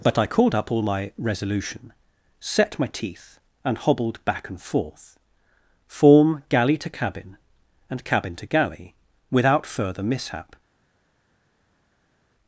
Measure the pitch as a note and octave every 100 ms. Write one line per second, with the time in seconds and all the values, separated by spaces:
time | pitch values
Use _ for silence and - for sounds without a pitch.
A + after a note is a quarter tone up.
0 | B2+ A#2 G#2+ - A#3+ A2+ - A2+ G#2+ G2
1 | G2+ - A2+ G2+ G2+ G2+ - - A2 _
2 | _ _ _ _ - - G#3 - C3 -
3 | G2 E2+ - _ _ _ C3+ A2+ - B2
4 | A#2 - - G2+ - F#2 - C3+ D2+ -
5 | - _ _ _ _ _ _ _ _ -
6 | D3 D3 D#3 D3+ _ B2+ B2 D#3 E3+ -
7 | G#2 F2+ F#2 G2 _ _ _ _ _ B2+
8 | - A2+ F#2+ E2+ - D#3 G#2+ D#2 F2+ _
9 | _ _ _ B2+ C3 C#3 - - G2 F2+
10 | G2+ B2+ - E2 - - _ _ _ _
11 | _ _ _ _ _ _ _ _ _ _
12 | _ _ _ _